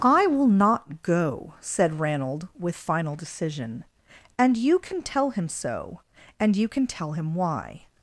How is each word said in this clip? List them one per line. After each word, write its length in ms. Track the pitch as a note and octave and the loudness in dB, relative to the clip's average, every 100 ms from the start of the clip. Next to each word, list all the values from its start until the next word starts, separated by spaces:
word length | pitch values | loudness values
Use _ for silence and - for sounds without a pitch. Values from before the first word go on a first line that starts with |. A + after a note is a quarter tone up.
"I 220 | B3 D#4+ | 6 4
will 220 | G4 C#4 C4+ | 4 4 4
not 560 | G3 G3+ - - E3 | 6 4 2 -2 -10
go," 500 | - E3+ D#3+ A#2 - - | 0 2 2 -2 -12 -14
said 400 | - - F3 D#3 | -8 2 2 2
Ranald, 480 | D#3 D3 C3 D3+ F3+ C#4 | -2 0 -2 -6 -10 -6
with 180 | F3 | -6
final 400 | - - E3 D#3+ D3 | -6 -4 -2 -2 -6
decision, 680 | D3+ - D#3+ D3 A#2 A#2 - _ _ - _ - | -12 -6 -6 -6 -8 -10 -14 _ _ -20 _ 2
"and 180 | B3+ | 2
you 240 | A#3 B3+ F#4 | 4 4 2
can 220 | - F#4+ | 0 -8
tell 300 | - C#4 C#4 | -4 0 0
him 180 | G#3+ E3 | -2 -6
so, 500 | - B2+ G2+ - E3+ _ _ - _ | -6 -6 -6 -8 -14 _ _ -20 _
and 160 | G#3+ | 2
you 140 | G3 A3 | 2 0
can 180 | C4+ B3+ | 0 -2
tell 240 | - D#3 | -4 -6
him 220 | D3+ D#3+ | -4 -4
why." 480 | E3 F3 C3+ A1+ - _ _ | -2 -2 -2 -8 -16 _ _